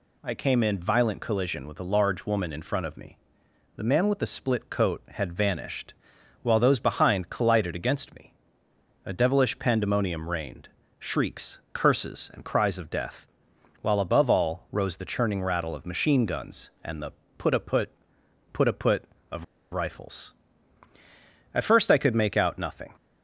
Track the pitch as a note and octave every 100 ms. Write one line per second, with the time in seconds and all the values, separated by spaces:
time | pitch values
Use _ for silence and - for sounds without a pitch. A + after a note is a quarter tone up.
0 | _ _ C3+ A#2 C#3 B2 A2 G2 F#2 A2+
1 | A#2 F#2+ - G2+ F#2 D2+ C#2+ D#2 F#2 G#2
2 | G2+ F2+ - G#2 E2+ D2+ - G2 E2 -
3 | G1+ - _ _ _ _ _ - A2 D3
4 | G3+ G3+ A2 - - B2+ _ - G#2+ E2+
5 | - - F#2+ F2 G#2 E2 A#1+ - - -
6 | _ _ _ _ A#2+ A2 B2 C3+ A#2+ -
7 | D3 G2 F#2 - A#2 A2+ F2 E2+ A2+ C#3
8 | - - - _ _ _ _ _ _ _
9 | - F#2 B2 C#3 B2+ - B2+ A2+ G2+ G2+
10 | G2 E2 E2 E2+ C#2+ A#1 - _ _ _
11 | - D#3 G2+ - - - _ - D3 C3
12 | - G1+ - - - A#2+ G#2 F2+ D#2+ E2+
13 | A#1 - _ _ _ _ _ _ A2 G#2
14 | F#2 A#2+ C3 G2 E2 E2 _ G2+ G2 -
15 | F#2 - A2+ G2 F#2 F2 E2 D2+ F2 F2
16 | D3+ C#3 G#2 D2+ G#1 - - _ - D#2+
17 | D2 _ _ _ D#3+ B2+ - B2+ G#2 _
18 | _ _ _ _ _ - B2 G#2 A#2+ G2+
19 | - _ _ E2 E2 _ _ F2+ E2 -
20 | - - - _ _ _ _ _ - _
21 | - - - _ _ B2+ - A3 - D3
22 | C3+ A2+ G#2+ G#2 F2+ F2 E2+ - - -
23 | _ _